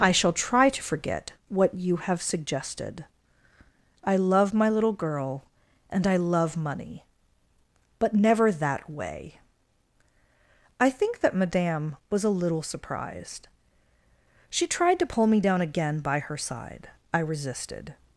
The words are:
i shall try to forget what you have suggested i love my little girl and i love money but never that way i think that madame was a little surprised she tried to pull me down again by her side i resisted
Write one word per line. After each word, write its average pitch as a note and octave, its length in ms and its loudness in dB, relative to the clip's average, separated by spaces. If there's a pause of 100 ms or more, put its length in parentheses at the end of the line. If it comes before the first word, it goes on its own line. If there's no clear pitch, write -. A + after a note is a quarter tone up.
i F#3+ 100 6
shall F3 220 2
try B3+ 360 4
to C4+ 120 -2
forget - 520 -6 (140)
what F#3+ 280 2
you F3+ 220 0
have F3 260 -4
suggested C#3+ 800 -6 (1000)
i G3 140 2
love F#3+ 340 4
my G#3+ 160 4
little A3 260 2
girl C#3 520 -6 (460)
and F#3+ 160 0
i F#3+ 100 2
love E3+ 400 0
money C#3 480 -8 (960)
but A3 160 0
never G#3+ 360 6
that D3 380 -4
way E2+ 520 -10 (1400)
i B3+ 100 4
think G#4 300 -2
that - 160 2
madame E3+ 640 -2 (120)
was G3+ 140 0
a G#3+ 80 2
little F3 320 -2
surprised - 840 -10 (1000)
she - 160 0
tried F4 340 2
to F4 60 2
pull A3+ 240 2
me A3 140 6
down F#3 220 2
again D#3 380 -2
by C#3+ 200 -2
her D3 180 -10
side - 520 -10 (220)
i E3+ 60 0
resisted D3 800 -6 (200)